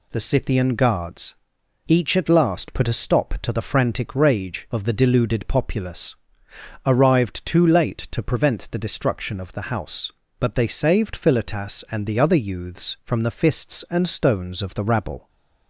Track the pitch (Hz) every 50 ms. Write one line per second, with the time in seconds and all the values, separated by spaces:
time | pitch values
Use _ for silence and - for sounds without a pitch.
0 | _ _ - 117 - - - 135 - - 135 131 127 131 123 107 131 120 104 90
1 | 85 85 87 - - - - _ _ _ _ _ _ _ _ _ _ - 160 175
2 | 160 - - 185 175 - 170 165 139 107 92 - - - - - 120 117 117 -
3 | - - 175 131 - _ - - - - 104 113 - - - 135 127 120 110 -
4 | 120 - - 131 151 147 123 101 95 92 87 - - _ - 110 101 117 107 -
5 | 131 127 123 123 120 104 113 107 - - - 135 - - - 113 90 90 90 -
6 | - - - _ _ _ _ _ _ _ - - - - - - _ 135 131 123
7 | 135 131 131 127 123 - - - - - - 170 175 165 160 175 156 101 - -
8 | - - - - 104 - 123 110 147 143 117 92 - - - 107 104 104 - -
9 | - 131 - - - - 110 95 92 - - 104 98 - 123 104 78 - - -
10 | - - _ _ _ _ _ _ - 120 - - 120 107 - - - 151 180 214
11 | 226 - - - - 170 135 117 104 - - 104 101 98 - - - - - 107
12 | 104 104 107 110 135 160 190 151 107 98 95 90 87 90 90 - - - - _
13 | _ - 120 113 113 117 - - - 160 147 - - _ - - - _ 170 175
14 | 180 170 - - - 143 113 92 90 90 90 - 98 92 - - 104 107 117 110
15 | - - 73 64 _ _ _ _ _ _ _ _ _